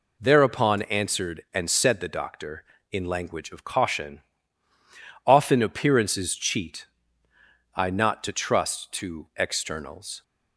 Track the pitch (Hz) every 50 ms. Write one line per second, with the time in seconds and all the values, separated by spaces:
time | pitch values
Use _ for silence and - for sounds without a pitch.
0 | _ _ _ _ 101 123 147 151 139 127 - - 120 107 104 98 104 - 104 101
1 | 104 92 - - 95 87 82 80 - _ - 95 87 82 - - - 131 117 92
2 | 90 82 - 80 71 67 - _ - 76 78 - _ _ _ _ _ _ - 98
3 | 90 87 90 90 87 85 - 80 78 - 90 82 _ - - 131 123 - - -
4 | 76 73 71 - _ _ _ _ _ _ _ _ _ _ _ _ _ _ - -
5 | - - - - _ - 131 147 143 - 143 123 110 98 - - - 143 139 120
6 | 107 92 - 101 92 85 - - - - - 110 87 78 - - - _ _ _
7 | _ _ _ _ _ _ _ _ _ _ _ _ _ _ _ 92 92 92 92 98
8 | 110 110 - - - - - - - - 123 98 80 - - - - _ - -
9 | 104 92 82 80 76 _ _ - 95 - - - - - 80 78 73 65 80 92
10 | 104 - - - _ _ _ _ _ _ _